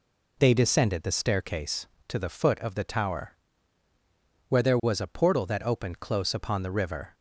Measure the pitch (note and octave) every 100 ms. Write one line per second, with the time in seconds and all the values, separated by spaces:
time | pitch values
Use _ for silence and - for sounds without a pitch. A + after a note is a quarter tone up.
0 | _ _ _ _ C3+ A#2+ A#2+ - A2+ F2
1 | F#2 - - G2 - D#2+ D2+ - - _
2 | - A2+ F2+ - D#3 A2+ A2+ F#2+ F#2+ A#2
3 | G2+ E2+ - _ _ _ _ _ _ _
4 | _ _ _ _ _ B2+ B2 B2 A#2 G#2
5 | F#2+ - E3+ D#3 F#2 G#2 A#2 A#2+ F#2+ E2+
6 | - G#2 F#2 G#2+ - G2+ F#2 G2+ F2+ D#2
7 | B1+ _